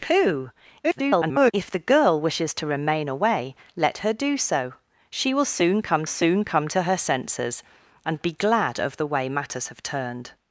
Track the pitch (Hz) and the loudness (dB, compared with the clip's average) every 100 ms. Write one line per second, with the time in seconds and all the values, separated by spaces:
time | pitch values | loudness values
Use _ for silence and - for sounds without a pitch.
0 | - 359 214 143 131 _ - - 214 - | 4 4 4 0 -6 _ -20 -4 -2 0
1 | 277 180 160 - 254 208 - 185 - 285 | 2 2 2 4 4 4 -2 -6 2 4
2 | 247 160 160 - 160 - 151 143 151 156 | 6 4 0 0 -4 -2 -4 0 0 0
3 | 147 135 214 185 127 - - - 151 - | -2 0 0 0 -4 -12 -14 0 0 0
4 | 214 220 277 277 - 151 127 - _ _ | -2 0 -2 -2 0 -2 -2 -10 _ _
5 | _ - 262 269 277 - 175 208 - 156 | _ -4 0 0 0 2 2 2 2 -2
6 | 156 - 170 190 208 160 151 185 170 185 | 0 0 2 2 2 0 0 -2 0 0
7 | - 131 - - 120 - - _ _ _ | 0 -2 -2 -4 -4 -6 -12 _ _ _
8 | 160 156 175 156 202 226 147 117 139 - | -6 -4 -4 -2 0 2 0 -2 -6 -4
9 | 151 143 131 143 143 127 - 123 - 143 | -2 -2 -2 -4 -6 -8 -10 -10 -6 -4
10 | 123 123 123 _ _ | -4 -6 -12 _ _